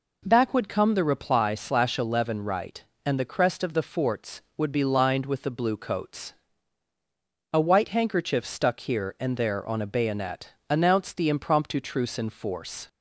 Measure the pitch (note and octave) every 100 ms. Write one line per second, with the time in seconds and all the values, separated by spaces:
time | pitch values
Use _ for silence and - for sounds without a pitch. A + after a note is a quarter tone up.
0 | _ _ F#3+ A#3 C4 C4 G#3 G#3+ G#3+ G3+
1 | D#3 C#3 - B2+ G#2+ G#2+ - B2+ B2 -
2 | A2+ A#2 A#2 A2 G#2 F#2 F2+ - _ _
3 | C#3+ C3+ B2+ - F#3 - F3 D#3+ - -
4 | C3+ G#2 - - _ - D3+ C#3+ C3+ C3+
5 | C3 C3+ C3+ C3+ C#3 B2 A#2 G#2+ - F#2+
6 | - - - _ _ _ _ _ _ _
7 | _ _ _ _ _ D#3+ D#3+ F#3+ A3+ A3
8 | A3+ F3+ - B2+ - - B2+ - - A#2
9 | F#2+ - B2+ B2 A2+ G2+ - A2 G#2 A#2+
10 | A2+ G#2 F#2+ - - _ _ D3+ F3 F#3+
11 | - - D#3 D3 - D3+ D3 C#3+ - C3+
12 | A#2+ - A2+ - G#2+ F2 - - - _